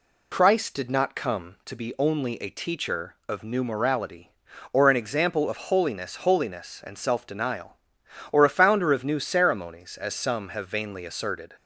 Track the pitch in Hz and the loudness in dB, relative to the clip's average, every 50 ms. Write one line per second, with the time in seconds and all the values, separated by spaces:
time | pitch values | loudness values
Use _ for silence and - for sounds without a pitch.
0 | _ _ _ _ _ _ - - 180 190 220 226 - - _ 143 127 120 131 135 | _ _ _ _ _ _ 2 6 6 6 6 4 0 -6 _ -6 -4 -2 0 0
1 | 131 - _ - - 135 113 95 85 87 92 _ _ - 127 113 117 113 - - | 0 -2 _ -6 -4 -2 -2 -2 -6 -10 -18 _ _ -14 -10 -8 -8 -8 -2 0
2 | 139 156 156 151 135 123 117 - - 98 _ - - 165 170 - - - 92 85 | 0 0 0 0 -2 -4 -4 -6 -8 -10 _ -8 -8 -6 -6 -6 -4 -4 -4 -4
3 | 85 - _ _ _ - 107 95 104 110 120 127 127 120 110 107 113 131 135 120 | -6 -10 _ _ _ -8 -8 -8 -6 -4 -2 -2 -2 -2 -2 0 0 0 0 0
4 | 101 85 87 85 87 _ _ _ _ _ - - - - - 131 143 139 135 123 | -4 -8 -10 -18 -20 _ _ _ _ _ -20 -20 -14 0 4 6 6 6 6 4
5 | 110 104 135 147 170 175 - 160 151 - - - - - 190 190 180 147 110 92 | 0 -2 0 0 0 2 2 0 -2 -2 -4 -8 -4 0 2 2 2 0 -2 -4
6 | 90 - - - - 180 190 175 135 104 90 87 85 - - - - - 101 - | -8 -10 -12 -2 2 2 4 4 2 -2 -6 -10 -14 -14 -16 -14 -14 -16 -14 -6
7 | - 135 123 117 - - 101 101 113 127 120 90 85 95 - _ _ _ _ _ | -2 -2 -2 -2 -4 -10 -6 -4 -4 -4 -4 -6 -10 -16 -20 _ _ _ _ _
8 | _ _ - - - - - 147 147 139 - - 185 196 214 208 180 160 143 123 | _ _ -18 -18 -10 2 6 6 6 6 8 6 6 8 8 4 4 2 2 2
9 | 123 139 151 143 - - - 180 180 170 131 101 87 85 82 85 92 - - - | 2 -2 -2 -2 -4 0 2 4 4 4 2 0 -6 -10 -12 -14 -16 -18 -12 -8
10 | 98 104 - - - 135 120 110 101 92 101 110 95 92 107 107 107 104 98 92 | -8 -6 -6 -4 -2 -2 -2 -2 -4 -6 -8 -8 -6 -4 -4 -4 -4 -4 -8 -8
11 | 87 85 - - - 104 95 82 80 87 - _ _ | -10 -10 -8 -6 -4 -4 -4 -6 -8 -18 -18 _ _